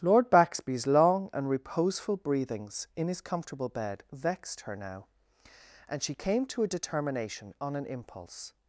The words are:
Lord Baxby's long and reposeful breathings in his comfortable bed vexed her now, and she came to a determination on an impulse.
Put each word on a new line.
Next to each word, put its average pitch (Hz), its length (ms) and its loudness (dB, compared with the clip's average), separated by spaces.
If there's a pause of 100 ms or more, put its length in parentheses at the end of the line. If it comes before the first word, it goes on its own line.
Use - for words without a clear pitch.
Lord 220 280 6
Baxby's 131 560 6
long 175 440 6
and 139 160 -4
reposeful 170 680 -2
breathings 127 800 -4
in 165 120 -2
his 180 120 -6
comfortable 143 480 -6
bed 104 420 -6
vexed 160 520 -6
her 107 120 -8
now, 98 340 -12 (800)
and 139 120 -6
she 143 120 -6
came 226 320 -2
to 247 160 -4
a 208 60 2
determination 135 920 -4
on 143 160 -4
an 143 80 -4
impulse. - 720 -12 (140)